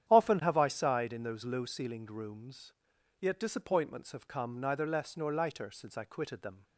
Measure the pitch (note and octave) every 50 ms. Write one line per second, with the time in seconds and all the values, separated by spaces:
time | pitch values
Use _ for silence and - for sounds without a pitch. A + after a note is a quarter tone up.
0 | _ _ A3 A3+ - - G#3+ F3 D#3 E3+ D3+ D#3+ D3 C#3 - - E3 C#3+ B2+ A#2+
1 | A#2+ A2+ A#2 A#2 A#2 A#2 A2+ G#2+ A2+ B2 B2 B2+ B2 A#2+ - - C3 A#2 A#2 A2+
2 | A2 G#2+ G#2+ A2 A2 G#2+ G#2 G#2+ A2+ C3 C3+ - - - _ _ _ _ _ _
3 | _ _ _ _ F#3+ F#3 F#3 _ A3+ G#3+ - A#3+ - - F#3+ F3 D3+ C3 B2+ B2
4 | B2+ - - C3+ - - - C#3+ A#2+ A#2+ A#2+ B2 C3 C3+ C#3+ C#3 D#3 D#3 D#3+ D#3
5 | C#3+ - - - D3+ D3+ D3 D#3+ E3 D#3 - - A#2 G2 - - - A2+ - A#2
6 | G#2+ _ - - D3+ - B2 G2 - G#2 F#2+ G2 G2+ _ _